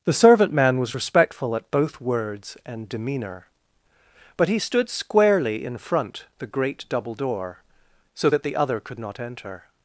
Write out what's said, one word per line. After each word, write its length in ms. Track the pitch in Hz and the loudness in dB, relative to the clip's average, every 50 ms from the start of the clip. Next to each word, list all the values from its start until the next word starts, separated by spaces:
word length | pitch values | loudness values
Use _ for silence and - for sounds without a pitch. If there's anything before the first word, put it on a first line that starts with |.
| _ | _
The 80 | - 151 | 0 2
servant 380 | - - 233 233 214 208 - | 6 8 8 8 8 4 2
man 280 | 151 147 135 131 127 127 | 4 2 4 4 4 2
was 160 | 127 113 | -2 -4
respectful 640 | - 127 - - - 170 165 - - - 139 120 113 | -4 -8 -8 2 4 4 4 4 0 -6 -4 -4 -4
at 140 | 117 _ _ | -4 _ _
both 300 | - 143 151 156 - - | 0 0 0 -2 -4 -8
words 560 | 120 123 123 117 110 107 104 104 98 - - - _ | -4 -2 -2 -2 -2 -4 -8 -10 -14 -18 -20 -18 _
and 220 | - 120 113 113 | -12 -12 -12 -10
demeanour; 600 | 95 123 110 110 131 139 135 110 98 92 92 - _ _ _ _ _ _ _ _ _ _ _ _ _ _ _ - - _ | -8 -8 -6 -6 -4 -6 -6 -6 -8 -10 -14 -18 _ _ _ _ _ _ _ _ _ _ _ _ _ _ _ -20 -20 _
but 100 | - 175 | 0 0
he 120 | 160 220 214 | 2 2 -2
stood 300 | - - - 247 247 - | -2 0 0 0 0 0
squarely 760 | - - - _ - 208 208 208 202 185 135 113 107 113 - | -6 -12 -10 _ 4 6 6 6 4 4 2 -2 -4 -4 -6
in 120 | 131 123 | -8 -10
front 480 | 107 - - 175 156 120 95 - - - _ _ _ | -10 -6 -2 -2 -2 -2 -2 -10 -18 -20 _ _ _
the 80 | 143 | -14
great 380 | 107 - 135 131 135 139 - - _ | -6 -4 -2 -2 -2 -4 -8 -10 _
double 260 | 135 123 110 117 113 | -6 -4 -4 -6 -8
door, 440 | 107 139 131 117 98 92 90 90 - _ _ _ _ _ _ _ _ _ _ _ | -6 -4 -4 -4 -4 -6 -8 -10 -14 _ _ _ _ _ _ _ _ _ _ _
so 160 | - - 147 | -2 0 2
that 140 | 147 143 | 2 2
the 140 | - 147 143 | -2 -4 -2
other 220 | - 147 131 123 107 | -2 0 0 -2 -6
could 200 | _ - 127 117 | _ -10 -12 -10
not 200 | 113 104 101 - | -10 -12 -10 -10
enter. 460 | 120 120 123 - - 101 95 87 - _ _ _ | -10 -10 -10 -12 -12 -14 -14 -14 -16 _ _ _